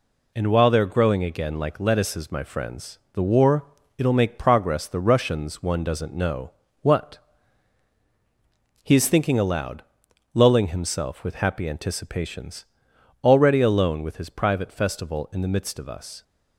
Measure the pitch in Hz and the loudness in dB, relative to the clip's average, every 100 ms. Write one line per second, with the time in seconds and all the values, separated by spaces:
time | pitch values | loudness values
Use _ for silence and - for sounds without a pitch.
0 | _ _ _ 117 104 110 120 117 101 123 | _ _ _ -4 2 4 6 4 2 2
1 | 113 98 87 80 78 78 78 - 101 110 | 2 2 -2 -4 -6 -6 -8 -4 -2 0
2 | 95 85 78 76 69 - 60 60 - - | -2 -6 -8 -8 -8 -8 -8 -12 -18 -20
3 | _ - 92 120 135 147 - _ _ - | _ -4 0 4 4 2 -4 _ _ -4
4 | 127 123 117 - - 120 90 78 - 90 | 0 2 0 0 2 2 0 -6 -4 -4
5 | 95 127 - 80 76 - 90 85 82 80 | 2 0 0 -6 -6 -6 -4 -2 -2 -6
6 | 78 69 90 65 65 _ _ _ 139 147 | -6 -4 -4 -4 -10 _ _ _ 0 0
7 | - - _ _ _ _ _ _ _ _ | -2 -20 _ _ _ _ _ _ _ _
8 | _ _ _ _ _ _ _ _ - 135 | _ _ _ _ _ _ _ _ 2 4
9 | - 165 151 123 98 82 64 67 _ _ | 4 0 2 0 0 -2 -6 -12 _ _
10 | _ _ _ 117 123 123 95 90 85 - | _ _ _ 6 6 6 0 -4 -6 -6
11 | 67 - 90 - 98 - 82 76 95 - | -8 -8 -10 -4 -4 -4 -8 -6 -8 -8
12 | - 90 80 - 67 - _ _ _ _ | -8 -8 -8 -10 -14 -18 _ _ _ _
13 | _ _ - 135 143 135 120 101 92 78 | _ _ 4 6 6 4 2 2 0 -2
14 | 78 - 85 - 107 98 90 - 101 - | -8 -10 -14 -4 -2 -2 -6 -4 -4 -4
15 | 82 78 - 95 92 98 - - 67 53 | -8 -8 -6 -6 -4 -4 -6 -12 -12 -14
16 | - - _ _ _ | -16 -20 _ _ _